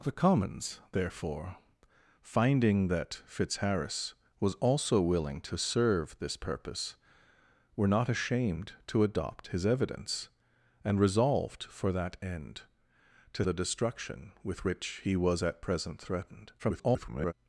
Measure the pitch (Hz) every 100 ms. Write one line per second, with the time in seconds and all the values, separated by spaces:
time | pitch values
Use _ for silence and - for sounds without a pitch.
0 | 143 - 180 165 - - - - - 98
1 | 92 - 82 73 90 90 _ _ _ _
2 | _ _ - 117 123 139 113 101 92 85
3 | - - - - - - 101 95 71 -
4 | - - _ _ 98 - 123 147 - 110
5 | 87 87 73 69 - 87 - 117 120 92
6 | 78 - 73 - 95 - - 62 - -
7 | _ - _ _ _ _ _ - 98 104
8 | 123 117 - 123 120 80 98 - - 113
9 | 107 95 73 - - 92 98 131 92 -
10 | - - - _ _ _ _ _ 104 101
11 | 101 101 131 110 - - - - 101 92
12 | 90 - 95 87 64 - - _ _ _
13 | _ _ - - 92 87 90 - 117 -
14 | - - 80 - - 90 95 90 - -
15 | 98 92 90 87 87 - - 85 82 73
16 | - 90 - - 107 _ 113 87 - 127
17 | - 60 85 -